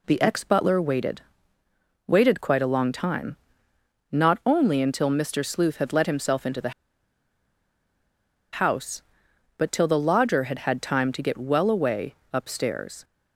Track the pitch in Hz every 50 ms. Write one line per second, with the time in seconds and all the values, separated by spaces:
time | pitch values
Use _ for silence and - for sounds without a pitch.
0 | _ - 151 - - 220 - - - _ 202 190 - 180 185 185 170 147 135 127
1 | 123 - - - _ _ _ _ _ _ _ _ _ _ _ _ _ _ _ _
2 | _ - 165 190 240 254 208 - - - 139 135 135 131 131 131 127 127 127 -
3 | - 180 156 139 143 - 147 _ _ _ _ _ _ _ _ _ _ _ _ _
4 | _ _ - 143 160 165 170 - _ 240 294 349 294 202 147 135 135 135 131 -
5 | 151 139 139 147 151 - - 143 139 - - - 175 160 147 - 147 127 - 156
6 | 160 - 151 139 - - 135 135 - 131 131 127 - 123 - _ _ _ _ _
7 | _ _ _ _ _ _ _ _ _ _ _ _ _ _ _ _ _ _ _ _
8 | _ _ _ _ _ _ _ _ _ _ - - 190 160 110 131 - - - -
9 | _ _ _ _ _ _ _ _ _ _ _ - 160 160 - - 170 156 160 147
10 | 147 160 175 220 254 240 175 139 131 127 139 131 - 139 131 131 - - 143 131
11 | 131 131 127 - 143 147 - - 127 135 147 151 180 220 220 190 147 127 110 104
12 | 87 - _ _ _ _ - 131 _ - - - 135 117 78 - 50 - - -
13 | - _ _ _ _ _ _